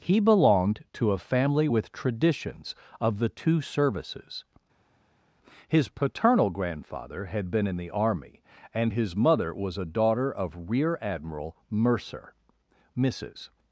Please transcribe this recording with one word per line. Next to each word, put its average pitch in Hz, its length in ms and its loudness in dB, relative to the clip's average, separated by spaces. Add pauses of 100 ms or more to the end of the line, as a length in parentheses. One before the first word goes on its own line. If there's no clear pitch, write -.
He 202 180 2
belonged 120 640 4 (100)
to 110 180 0
a 95 80 0
family 143 500 0
with 113 240 0
traditions 117 840 -2 (280)
of 110 180 0
the 113 100 0
two 165 320 0
services. - 840 -4 (1200)
His 156 220 2
paternal 143 640 2
grandfather 80 760 -6
had 90 240 -4
been 104 160 0
in 92 120 -2
the 87 120 -8
army, 104 520 -2 (320)
and 113 180 0
his 104 260 -2
mother 107 380 2
was 92 240 -6
a 95 80 -4
daughter 113 460 0
of 87 400 -6
Rear 151 320 0
Admiral 78 520 -8 (140)
Mercer. 113 640 -2 (640)
Missus. - 540 -4 (240)